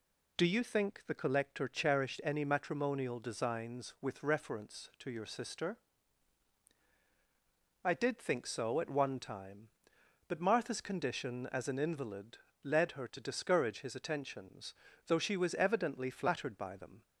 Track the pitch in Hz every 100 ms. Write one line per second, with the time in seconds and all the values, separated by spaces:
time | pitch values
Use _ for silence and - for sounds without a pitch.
0 | _ _ _ - 175 214 240 214 202 -
1 | - 151 147 139 139 - 135 - 156 139
2 | 135 - 151 151 143 143 - 143 143 139
3 | 127 120 117 110 123 113 117 123 113 -
4 | 135 - 143 151 - 117 107 - - _
5 | 135 117 104 - 120 - 165 233 _ _
6 | _ _ _ _ _ _ _ _ _ _
7 | _ _ _ _ _ _ _ _ 180 170
8 | 247 240 - 123 - - 113 139 - 139
9 | 139 131 - 104 95 101 113 _ _ _
10 | _ _ _ 156 180 233 226 214 - 185
11 | 139 - 131 123 123 131 131 131 156 151
12 | 120 98 107 - _ _ 139 151 165 139
13 | 120 - 127 - - 180 123 104 127 123
14 | - 151 135 - 95 98 - - - -
15 | - 165 - 196 175 - 196 208 165 139
16 | 131 - 139 - 139 101 95 98 87 98
17 | _ _